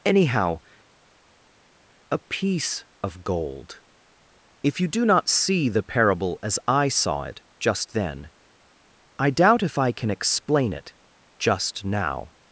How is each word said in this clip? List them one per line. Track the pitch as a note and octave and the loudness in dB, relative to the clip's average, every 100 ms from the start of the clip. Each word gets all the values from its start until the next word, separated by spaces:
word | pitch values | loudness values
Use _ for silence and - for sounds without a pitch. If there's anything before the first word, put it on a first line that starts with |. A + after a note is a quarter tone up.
Anyhow, | G3+ G3 D#3 A#2 F2+ E2 _ - _ _ _ _ _ _ _ _ _ _ _ _ _ | 4 4 4 2 0 -2 _ -20 _ _ _ _ _ _ _ _ _ _ _ _ _
a | C#3+ | -6
piece | _ - G3 F3+ - - - _ | _ -4 -2 0 -4 -8 -12 _
of | G2 F2+ | -8 -6
gold. | F2+ F2 D2+ C2+ - - _ _ _ _ _ _ _ _ | -4 -2 -2 -8 -14 -20 _ _ _ _ _ _ _ _
If | C#3+ - | -2 0
you | F3+ | -2
do | A3 A#3 | 2 4
not | F#3 - | 4 2
see | - - F#3+ C3 | -2 0 0 2
the | G#2 | 0
parable | - B2 A2 F2+ F#2 E2+ | 0 4 4 4 -2 -4
as | G#2+ - - | -6 -4 0
I | C#3 C#3+ | 0 2
saw | - F#2+ C#2+ | 0 -2 -2
it | C#2 - _ _ | -6 -12 _ _
just | A#2 F#2+ - | -2 -2 -4
then, | A2 F2+ C#2 D2 _ _ _ _ _ _ _ _ - | -4 -4 -6 -14 _ _ _ _ _ _ _ _ -2
I | C#3 | 0
doubt | C3+ F#3 A#3 | 4 4 4
if | - - | 0 0
I | B2+ | -2
can | - A2 | 0 -4
explain | G2+ - - - D3 A#2+ | -2 -4 -4 0 2 2
it | D2 - _ _ _ _ _ | -4 -12 _ _ _ _ _
just | A2 F#2+ - - | 0 0 -2 -6
now. | G2 G#2 E2 C2+ G#1+ _ _ | -4 -2 -2 -6 -10 _ _